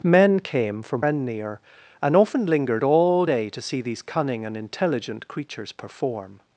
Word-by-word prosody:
Men 190 +2 +7
came 110 - -3
from 130 +3 -5
and 150 -3 0
near 105 -2 -7 0.4
and 145 +5 +3
often 215 +4 +4
lingered 135 -8 +1
all 175 +5 +5
day 115 -10 0
to 125 - -11
see 130 +2 -4
these 120 -2 -7
cunning 130 -9 -3
and 110 0 -8
intelligent 115 - -4
creatures - - -10
perform. 100 -7 -8
130 Hz, 165 wpm, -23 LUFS, 110-170 Hz, 0.4 s, Men